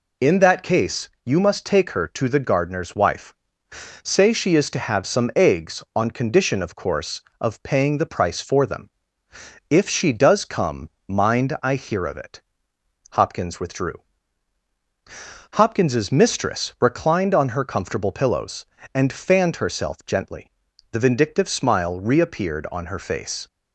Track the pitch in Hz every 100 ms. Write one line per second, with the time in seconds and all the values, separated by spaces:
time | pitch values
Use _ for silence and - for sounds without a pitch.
0 | _ _ 135 190 185 185 - 175 92 -
1 | - _ - 156 202 196 - 202 180 98
2 | 82 - 131 143 123 92 85 92 87 101
3 | 98 - - _ _ _ _ - - -
4 | - - 202 226 196 160 139 131 - 104
5 | 92 127 120 - 180 87 78 - - 110
6 | 113 - 117 180 - 101 87 - 95 76
7 | - - _ _ 117 - - 139 139 147
8 | 160 - 87 - - 139 127 - - _
9 | _ _ _ - - - _ 156 - -
10 | 170 110 139 202 - - 87 69 - _
11 | - 98 104 120 131 151 131 135 - 101
12 | 80 71 - - _ _ _ _ _ _
13 | _ - 98 - 87 - 87 - 87 -
14 | _ _ _ _ _ _ _ _ _ _
15 | _ - - - - - 226 - 170 123
16 | 101 139 233 - - - - _ 123 -
17 | 165 170 196 185 135 120 127 104 92 110
18 | 95 - 131 76 53 - - _ - 131
19 | 135 - - 190 180 - 92 - 78 -
20 | - 98 - 76 - _ _ _ _ 113
21 | 127 123 151 - 185 - 131 101 87 90
22 | 104 147 170 - 92 76 78 87 85 95
23 | - 82 - - - _ _